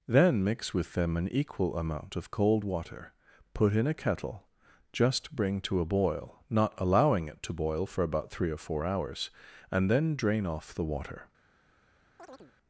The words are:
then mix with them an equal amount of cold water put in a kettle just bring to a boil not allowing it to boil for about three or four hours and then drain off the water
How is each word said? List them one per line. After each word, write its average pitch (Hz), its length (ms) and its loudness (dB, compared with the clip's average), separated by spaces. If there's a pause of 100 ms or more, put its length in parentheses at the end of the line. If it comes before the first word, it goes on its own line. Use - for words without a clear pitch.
then 131 360 6
mix 107 300 0
with 87 200 0
them 85 220 2
an 85 120 0
equal 107 500 -2
amount 80 380 -4
of - 160 -6
cold 107 320 2
water 92 500 -8 (400)
put 104 220 4
in 113 100 2
a 151 80 0
kettle - 540 -6 (440)
just - 440 0
bring 98 260 0
to - 180 0
a 85 60 2
boil 82 640 -2
not 110 300 2
allowing 95 480 4
it - 160 -14
to - 100 -8
boil 80 320 -2
for - 180 -2
about 78 280 -2
three 85 200 -2
or 76 60 -6
four 78 260 -6
hours 87 460 -4 (400)
and 95 220 2
then 151 240 2
drain 107 300 0
off 80 280 -6
the 90 100 -4
water 73 440 -6 (1400)